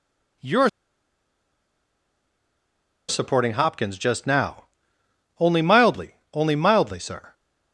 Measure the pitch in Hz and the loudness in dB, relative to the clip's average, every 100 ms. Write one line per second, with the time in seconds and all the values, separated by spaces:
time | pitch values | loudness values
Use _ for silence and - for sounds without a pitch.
0 | _ _ _ _ 127 208 269 _ _ _ | _ _ _ _ -4 0 0 _ _ _
1 | _ _ _ _ _ _ _ _ _ _ | _ _ _ _ _ _ _ _ _ _
2 | _ _ _ _ _ _ _ _ _ _ | _ _ _ _ _ _ _ _ _ _
3 | - - 131 131 120 117 160 - 104 95 | -8 -6 -2 0 0 -2 -2 -2 -8 -4
4 | 123 117 - 139 95 - _ _ _ _ | -4 -4 -2 -2 -2 -8 _ _ _ _
5 | _ _ _ _ 170 165 160 220 226 135 | _ _ _ _ 0 2 4 4 4 0
6 | 82 _ _ 151 156 147 175 214 147 90 | -14 _ _ -4 -2 0 2 2 0 -6
7 | - 92 - _ _ _ _ | -10 -12 -14 _ _ _ _